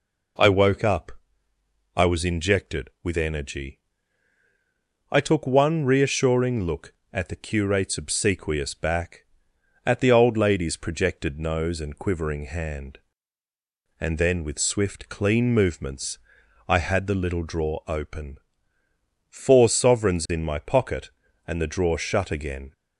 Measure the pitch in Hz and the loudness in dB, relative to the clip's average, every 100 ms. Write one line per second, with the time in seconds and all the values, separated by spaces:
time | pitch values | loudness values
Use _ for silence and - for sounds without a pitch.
0 | _ _ _ - 104 98 98 95 110 87 | _ _ _ 4 4 8 4 4 0 0
1 | - - _ _ _ _ _ _ _ - | -4 -20 _ _ _ _ _ _ _ 0
2 | 90 85 87 85 85 98 _ 71 65 _ | 2 2 -2 -2 2 0 _ -8 -8 _
3 | - 82 80 78 71 69 67 - _ _ | -4 -2 -2 -4 -8 -10 -12 -16 _ _
4 | _ _ _ _ _ _ _ _ _ _ | _ _ _ _ _ _ _ _ _ _
5 | _ 143 - 156 135 131 147 165 131 135 | _ -2 2 0 4 4 4 2 2 2
6 | 139 - 131 123 127 120 85 76 - _ | 2 0 2 2 0 -2 -2 -4 -8 _
7 | _ - 87 - - 110 98 101 95 - | _ -8 -6 -10 -4 -2 0 0 -2 -6
8 | 73 - 104 92 - 76 69 - 80 85 | -6 -2 0 0 -4 -4 -4 -4 -2 -2
9 | 85 - _ _ _ _ _ _ - 120 | -4 -16 _ _ _ _ _ _ -2 2
10 | 127 120 120 110 104 98 82 - - 82 | 4 6 6 4 2 2 -2 -4 -8 -2
11 | 90 - 78 71 80 80 82 82 76 - | -2 -2 -6 -4 -4 -2 -4 -4 -10 -6
12 | 104 85 78 73 73 82 80 71 67 - | -4 -4 -4 -6 -8 -8 -8 -8 -12 -18
13 | _ _ _ _ _ _ _ _ _ _ | _ _ _ _ _ _ _ _ _ _
14 | 80 80 85 87 76 73 - - 101 - | -6 0 0 0 -6 -6 -4 -2 -4 -4
15 | - - 101 113 123 113 92 - 69 67 | -18 -4 0 2 2 2 2 -2 -10 -8
16 | - - _ _ _ _ - 92 - 95 | -12 -12 _ _ _ _ -2 0 2 -2
17 | 95 98 90 87 85 82 78 80 - 78 | 0 -2 -2 -4 -4 -4 -4 -6 -6 -6
18 | 73 80 73 71 _ _ _ _ _ _ | -6 -10 -12 -16 _ _ _ _ _ _
19 | _ _ _ - - 131 113 - 127 123 | _ _ _ -8 6 8 8 4 2 4
20 | 107 87 80 82 80 76 - 135 - 67 | 2 0 -2 -4 -4 -6 0 0 0 -8
21 | - _ _ _ - 82 78 92 87 80 | -10 _ _ _ -8 -4 -4 0 0 0
22 | - 104 92 78 73 67 69 _ _ | -2 -4 -2 -6 -8 -10 -14 _ _